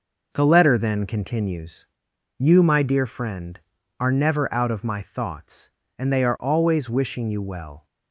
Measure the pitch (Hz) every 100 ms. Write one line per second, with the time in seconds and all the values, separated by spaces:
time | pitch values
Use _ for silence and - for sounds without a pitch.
0 | _ _ _ - 143 170 160 117 110 104
1 | 101 110 95 113 101 87 80 - _ _
2 | _ _ _ _ 135 180 170 147 131 135
3 | 131 - 117 95 87 87 _ _ _ _
4 | 127 135 147 151 143 120 120 107 113 101
5 | - - 107 76 - - - _ _ -
6 | 131 135 123 - 131 160 165 160 117 120
7 | 131 - 113 104 98 90 78 71 _ _
8 | _